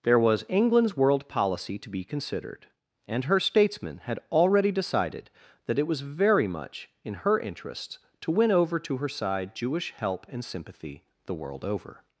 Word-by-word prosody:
There 120 0 +6
was 110 -2 +3
England's 230 0 +4
world 135 +1 +3
policy 95 -2 -2
to 105 - -15
be 95 -2 -5
considered, 145 +10 -7 0.4
and 125 +3 -2
her 195 +6 +4
Statesmen 210 +1 +2
had 115 -2 -5
already 200 +5 +5
decided 190 - -2 0.4
that - - -2
it 145 - +3
was 160 -4 -1
very 180 - +3
much 80 -7 -9
in 105 - -7
her 205 - +2
interests - - -9 0.2
to 160 - -2
win 225 +5 +4
over 175 -3 +3
to 155 -5 -4
her 145 +2 -3
side 95 -7 -3
Jewish 130 +10 -3
help 95 -4 -4
and 125 -1 -7
sympathy 80 -7 -11 0.2
the - - -5
world 70 -1 -10
over. - - -6
140 Hz, 170 wpm, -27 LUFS, -, 0.4 s, There